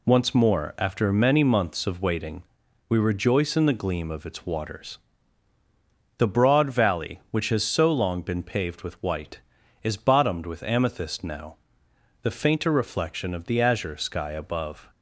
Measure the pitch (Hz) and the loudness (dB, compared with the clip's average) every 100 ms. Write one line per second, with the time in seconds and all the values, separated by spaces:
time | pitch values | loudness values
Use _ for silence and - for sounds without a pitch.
0 | - 127 123 127 113 90 76 - 95 - | 6 4 4 2 4 2 -2 -4 -4 0
1 | 101 101 123 151 139 110 85 - - 90 | 0 4 4 4 4 2 0 -4 -6 -2
2 | 92 85 78 82 - _ _ _ _ 113 | -2 -2 -6 -12 -16 _ _ _ _ 2
3 | 107 101 123 131 151 160 151 113 95 87 | 2 2 2 2 2 2 2 2 -2 -2
4 | 82 78 82 - - 80 76 - - - | -4 -6 -10 -10 -6 -4 -6 -12 -14 -20
5 | _ _ _ _ _ _ _ _ _ _ | _ _ _ _ _ _ _ _ _ _
6 | _ _ 113 117 127 147 143 123 107 87 | _ _ 0 4 4 4 2 2 2 2
7 | 80 85 _ 113 - 110 - - 160 147 | -6 -12 _ -4 0 -2 0 2 2 4
8 | 98 90 85 90 - 104 87 - 90 - | 0 0 -4 -6 -4 -4 -4 -6 -12 -6
9 | 92 78 73 - _ _ _ _ 110 101 | -4 -4 -6 -18 _ _ _ _ -6 -2
10 | - 135 131 87 85 82 - 120 127 - | 2 4 2 -2 -8 -8 -2 0 0 -2
11 | 80 - 87 73 78 - _ _ _ _ | -8 -6 -8 -8 -12 -18 _ _ _ _
12 | _ _ 117 - 151 156 165 147 117 - | _ _ -6 -2 0 0 0 0 0 -4
13 | 85 - 92 87 85 117 120 113 80 76 | -6 -6 -6 -6 -2 2 2 0 -4 -8
14 | - 87 76 78 76 82 78 78 - _ | -6 -4 -4 -8 -6 -6 -6 -10 -20 _